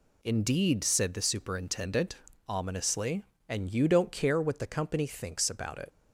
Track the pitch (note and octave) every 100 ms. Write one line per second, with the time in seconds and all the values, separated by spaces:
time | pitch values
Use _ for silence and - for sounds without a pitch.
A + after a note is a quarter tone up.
0 | _ _ A#2 A2+ G#2 D3 G3 A2+ - -
1 | F#2+ F#2+ - G#2 - F#2 F2+ - F#2+ A2+
2 | F3+ - - - - G2 F#2 F#2 - -
3 | A2 F#3 - _ - A2 F#2 A2+ D#3 F3
4 | F3 - C#3+ D#3+ D#3 C3+ - - D#3 D#3
5 | D3 - F2 D#2 - - - - - _
6 | _